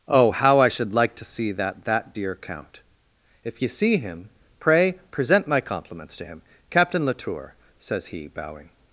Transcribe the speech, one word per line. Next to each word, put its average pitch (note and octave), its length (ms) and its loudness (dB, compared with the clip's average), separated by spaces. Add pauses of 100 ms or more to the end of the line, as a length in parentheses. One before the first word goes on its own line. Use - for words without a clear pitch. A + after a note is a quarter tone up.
Oh, B2 240 6
how C3+ 280 4
I B2+ 80 6
should A2+ 260 -2
like A#2 220 0
to - 100 -14
see A2 260 -4
that F#2+ 340 -6
that A2+ 300 -2
dear G2 220 -6
count! - 480 -14 (600)
If - 160 -10
you B2+ 80 0
see A3 280 2
him, F#2+ 320 -8 (300)
pray, F3+ 360 4 (160)
present D3+ 360 2
my C#3+ 140 2
compliments E2 560 -10
to - 80 -10
him, D#2 180 -14 (280)
Captain F3 340 2
Latour," F2+ 520 -6 (240)
says - 260 -6
he, D2+ 220 -12
bowing. D2+ 420 -12 (220)